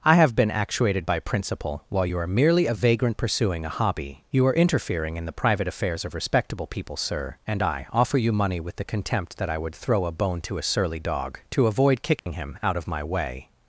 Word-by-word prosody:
I 160 Hz, -, +8 dB
have 160 Hz, -8 st, +7 dB
been 115 Hz, -3 st, +4 dB
actuated 105 Hz, -3 st, 0 dB
by -, -, +1 dB
principle, 75 Hz, 0 st, -4 dB
while 95 Hz, -4 st, +1 dB
you 90 Hz, 0 st, -3 dB
are 85 Hz, -, -3 dB
merely 160 Hz, -, +5 dB
a 120 Hz, -, +1 dB
vagrant 115 Hz, 0 st, +2 dB
pursuing 95 Hz, -7 st, 0 dB
a 75 Hz, -, -6 dB
hobby. 70 Hz, +1 st, -2 dB
You 130 Hz, -1 st, +5 dB
are 130 Hz, -, +4 dB
interfering 90 Hz, -, +1 dB
in 85 Hz, -, -6 dB
the 80 Hz, -, -7 dB
private -, -, +1 dB
affairs -, -, -3 dB
of -, -, -8 dB
respectable -, -, -1 dB
people, -, -, -8 dB
sir, -, -, -3 dB
and -, -, -2 dB
I -, -, -1 dB
offer 125 Hz, +4 st, +3 dB
you 115 Hz, -2 st, +2 dB
money 100 Hz, -5 st, 0 dB
with 85 Hz, +1 st, -10 dB
the 100 Hz, -, -5 dB
contempt 105 Hz, -3 st, -3 dB
that 95 Hz, -4 st, -2 dB
I 80 Hz, -, -1 dB
would 80 Hz, 0 st, -6 dB
throw 105 Hz, -8 st, 0 dB
a 85 Hz, -, -3 dB
bone 90 Hz, 0 st, -2 dB
to -, -, -5 dB
a -, -, -6 dB
surly 85 Hz, -5 st, 0 dB
dog, -, -, -4 dB
to 125 Hz, -4 st, +3 dB
avoid 130 Hz, +3 st, +4 dB
kicking 150 Hz, -, -1 dB
him 80 Hz, -5 st, -8 dB
out 95 Hz, -4 st, +1 dB
of 85 Hz, -, -6 dB
my 75 Hz, -3 st, -4 dB
way.' 75 Hz, -7 st, -4 dB
100 Hz, 230 wpm, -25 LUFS, 85-120 Hz, -, I